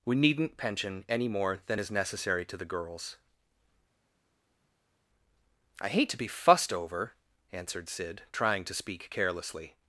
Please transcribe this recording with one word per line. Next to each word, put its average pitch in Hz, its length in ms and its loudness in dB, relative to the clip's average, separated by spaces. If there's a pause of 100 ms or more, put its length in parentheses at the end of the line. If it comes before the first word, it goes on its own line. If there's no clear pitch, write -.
We 120 120 2
needn't 151 420 4
pension 98 500 -4
any 120 200 2
more 98 400 2
than 107 120 0
is 104 140 -4
necessary 95 540 0
to 95 120 -10
the 90 80 -8
girls; 85 520 -6 (2750)
I 98 80 -2
hate 202 200 2
to - 60 -4
be 117 120 -4
fussed - 440 6
over," 87 420 -4 (380)
answered 90 360 -8
Sid, 85 340 -8 (100)
trying 104 320 2
to 92 100 -8
speak - 360 -8
carelessly. 87 680 -2 (120)